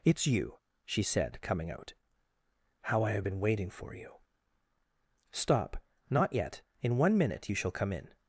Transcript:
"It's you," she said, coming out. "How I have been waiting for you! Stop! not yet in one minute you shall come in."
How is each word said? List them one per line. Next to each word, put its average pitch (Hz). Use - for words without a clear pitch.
"It's -
you," 95
she -
said, 67
coming 82
out. -
"How 110
I 107
have 104
been 95
waiting 104
for -
you! -
Stop! -
not 127
yet 98
in 120
one 185
minute 110
you 104
shall -
come 98
in." -